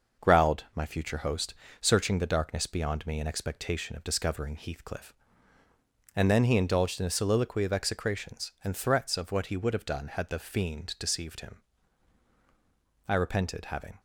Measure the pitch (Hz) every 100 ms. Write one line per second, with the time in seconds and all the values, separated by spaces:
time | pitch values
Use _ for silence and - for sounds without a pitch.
0 | _ _ - 85 80 76 - - 78 82
1 | 76 76 73 78 - - - - - 107
2 | - 95 85 82 78 - - 87 76 76
3 | - 78 76 - - - - 82 - 76
4 | - - 82 78 73 76 - 80 - -
5 | - _ _ _ _ _ _ _ _ _
6 | _ - 98 107 123 113 92 90 92 -
7 | 92 - 101 113 123 107 98 98 - -
8 | 110 101 - - - _ 98 92 - 131
9 | - - 87 98 - 95 113 113 - 71
10 | 71 - 87 82 - 110 90 76 85 -
11 | 87 - 80 - - - _ _ _ _
12 | _ _ _ _ _ _ _ _ _ _
13 | - 98 87 98 90 - - 76 - -